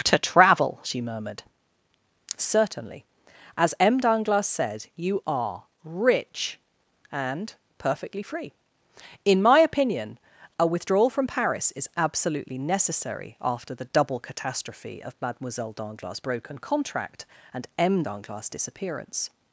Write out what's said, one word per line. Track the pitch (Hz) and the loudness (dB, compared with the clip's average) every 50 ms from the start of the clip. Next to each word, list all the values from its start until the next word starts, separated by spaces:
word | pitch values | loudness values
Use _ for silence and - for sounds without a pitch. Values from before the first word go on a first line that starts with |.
| - | 4
"To | - - | 4 2
travel!" | 165 - - - 170 185 196 180 - 147 - - - - | 2 2 4 8 8 10 10 8 4 4 0 -2 -8 -10
she | - - 127 | -6 -6 -4
murmured. | 120 117 113 110 107 107 104 - - _ _ _ _ _ _ _ _ _ _ _ _ _ _ _ _ - - | -4 -4 -6 -6 -8 -8 -10 -12 -16 _ _ _ _ _ _ _ _ _ _ _ _ _ _ _ _ -14 -8
"Certainly; | - - - - 214 220 - - - 117 95 - 147 _ _ _ _ _ - - - - - - | -8 -4 2 2 2 2 2 -2 -10 -12 -12 -14 -16 _ _ _ _ _ -20 -20 -20 -20 -12 0
as | - 170 165 - _ | 2 2 2 4 _
M. | 185 208 247 262 | 4 6 6 4
Danglars | 247 233 226 220 214 214 208 202 202 | 4 2 2 2 2 2 2 2 0
said, | - - - 143 110 104 110 - _ _ | -2 -2 -2 -2 -2 -4 -8 -12 _ _
you | - 170 185 202 - _ | -4 -2 -2 -2 -2 _
are | - 147 127 117 104 90 - - _ _ _ _ | -2 -2 -2 -2 -4 -6 -8 -14 _ _ _ _
rich, | 156 160 180 226 254 214 143 - _ - - - - - _ _ _ _ _ _ _ _ _ _ _ | -12 -6 2 4 4 4 4 0 _ -10 -8 -8 -8 -8 _ _ _ _ _ _ _ _ _ _ _
and | - 143 135 127 135 160 214 220 - _ _ _ _ | -6 -4 -4 -4 -4 -6 -8 -10 -14 _ _ _ _
perfectly | _ - 131 147 - - - - 196 208 | _ -2 -2 -2 -2 -6 -10 -8 -10 -8
free. | - 294 339 294 147 _ _ _ _ _ _ _ _ _ - - - - - _ | -8 -8 -10 -10 -10 _ _ _ _ _ _ _ _ _ -20 -20 -20 -20 -2 _
In | 202 190 185 | 4 4 6
my | 196 226 262 311 | 8 8 8 8
opinion, | 320 302 - 285 277 247 185 123 107 - 110 - _ _ _ _ - - _ - | 8 6 4 0 0 2 0 -2 -4 -8 -10 -18 _ _ _ _ -20 -14 _ 0
a | 170 | 2
withdrawal | 170 170 175 - - 190 196 220 262 | 2 2 -2 0 2 4 4 4 4
from | - 285 269 | 2 0 -4
Paris | 247 - 262 233 180 120 - - - - | -2 -2 -2 0 0 0 0 -4 -6 -4
is | - - - _ | -6 -10 -6 _
absolutely | 170 165 156 - - - 175 151 147 - - 131 | 0 0 0 0 -2 -2 -2 -2 -2 -6 -6 -8
necessary | 127 135 156 185 196 - - 160 - - 127 104 - - - 113 _ | -6 -2 0 0 0 0 -2 -4 -4 -6 -6 -8 -8 -10 -14 -14 _
after | - 127 123 120 - - 131 | -2 -2 -2 -2 -8 -12 -10
the | - 127 | -10 -10
double | - - 151 143 - 135 117 | 2 2 2 2 2 -2 -8
catastrophe | - - 131 - - 135 123 - - - - - - 113 104 104 - | -8 -10 -12 -8 -8 -6 -6 -6 -8 -10 -14 -12 -14 -12 -12 -12 -12
of | - - _ | -14 -10 _
Mademoiselle | 135 123 120 _ 131 123 113 - 113 113 110 | -8 -8 -6 _ -10 -8 -6 -6 -8 -8 -8
Danglars' | - 110 107 110 107 - 90 95 | -10 -10 -10 -10 -10 -10 -10 -10
broken | - - 131 127 117 - - 143 123 | -8 -6 -6 -6 -6 -6 -12 -16 -14
contract | - - 285 294 277 - - 135 101 - - - - _ - - - - | -4 -2 -2 -2 -2 -2 -4 -6 -6 -6 -12 -20 -20 _ -20 -20 -20 -12
and | - 127 123 - _ - | -10 -10 -10 -8 _ 0
M. | 170 185 196 185 | 2 2 2 2
Danglars' | 151 101 104 104 101 - 104 107 110 - | 0 -2 -6 -10 -10 -12 -12 -10 -10 -10
disappearance. | - 147 - - _ - 196 185 156 123 - _ - - - - _ _ _ _ | -10 -10 -10 -10 _ -10 -8 -8 -8 -8 -10 _ -8 -8 -8 -8 _ _ _ _